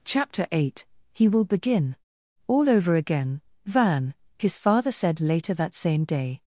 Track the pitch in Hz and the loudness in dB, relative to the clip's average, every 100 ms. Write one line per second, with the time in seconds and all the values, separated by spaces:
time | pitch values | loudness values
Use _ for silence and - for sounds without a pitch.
0 | - 269 285 - - 165 143 - - - | -2 -4 -2 -4 -2 -2 -2 -4 -20 -20
1 | _ - 220 220 208 196 254 226 135 131 | _ 0 2 4 0 -2 0 0 -2 -6
2 | _ _ _ _ - 262 294 220 175 165 | _ _ _ _ -2 0 4 2 4 0
3 | 156 151 131 139 _ - 202 226 220 143 | 0 -2 -2 -6 _ -16 -2 0 2 0
4 | 131 - - _ 202 - 208 220 262 - | -2 -8 -20 _ -4 0 2 2 0 -2
5 | 180 160 156 165 - 170 160 - 170 156 | -2 0 0 0 -2 -4 -4 -2 0 0
6 | 156 147 131 131 _ _ | 0 -2 -4 -8 _ _